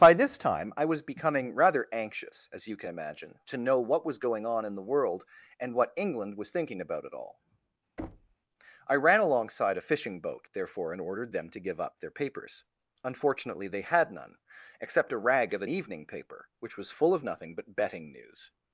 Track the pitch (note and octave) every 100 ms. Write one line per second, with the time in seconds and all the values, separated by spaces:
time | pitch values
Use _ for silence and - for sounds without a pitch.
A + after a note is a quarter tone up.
0 | E3+ E3+ F3 - C#3+ D#2 G2+ - D#3 D#3
1 | - - D#3+ C#3+ B2+ G#2 F3+ D3 - A2+
2 | A2 - - - - F#2 A2 G#2 F2 E2+
3 | D2+ D#2 D#2 - - C3 B2 C3 A#2 C#3+
4 | E3 A#2 B2 A2 A2 A#2 G#2+ G2 G2 C#3+
5 | B2 F#2+ - - - _ B2 A#2+ A#2 -
6 | G3+ B2 G2+ G2+ G2+ F3 D#3 G2 D#2+ D#2
7 | C2+ C2 A1+ - _ _ _ _ _ -
8 | - - _ _ _ _ - - - C#3
9 | D3+ G#3 F#3 B2+ A2 - G#2 F#2+ - D3+
10 | A#2+ F2+ D#2 B1+ - G2+ F2+ - E2 F#2
11 | F2 G2 A#2+ F#2+ E2 G2+ F#2 E2+ D#2+ _
12 | D#2 - C#3 - - - _ _ _ _
13 | B2+ B2 D3 C3 B2 E2+ G2 G2 - E3+
14 | D#3 F2 A1+ _ _ - - - - E3+
15 | - A#2+ A2 C3 A2 G2 G2 F#3 - E2
16 | D2 F2 - - - _ A#2 - F#2+ -
17 | D#3+ F3+ B2+ E2 E2 E2+ - G2 G#2 F2+
18 | D#2 B1 A1+ - - _ _